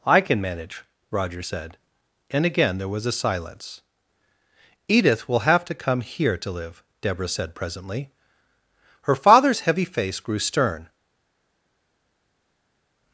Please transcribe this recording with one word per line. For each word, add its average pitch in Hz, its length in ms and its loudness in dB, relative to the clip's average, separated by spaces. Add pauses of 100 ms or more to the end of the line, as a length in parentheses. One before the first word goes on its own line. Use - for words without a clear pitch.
"I 151 160 6
can 131 200 0
manage," 87 420 -8 (280)
Roger 90 320 -4
said, 80 360 -10 (540)
and 147 140 0
again 131 340 0
there 95 160 -6
was 107 100 -6
a 120 80 -2
silence. - 680 -6 (1040)
"Edith 180 400 4
will 120 140 0
have 170 240 4
to 165 100 -8
come 127 280 -2
here 113 340 -2
to 98 160 -8
live," 82 320 -10 (160)
Deborah 92 280 -4
said 85 260 -6
presently. 95 560 -8 (920)
Her 135 140 2
father's 247 440 6
heavy 170 240 0
face 95 360 -4
grew 107 180 -4
stern. 90 500 -2 (2250)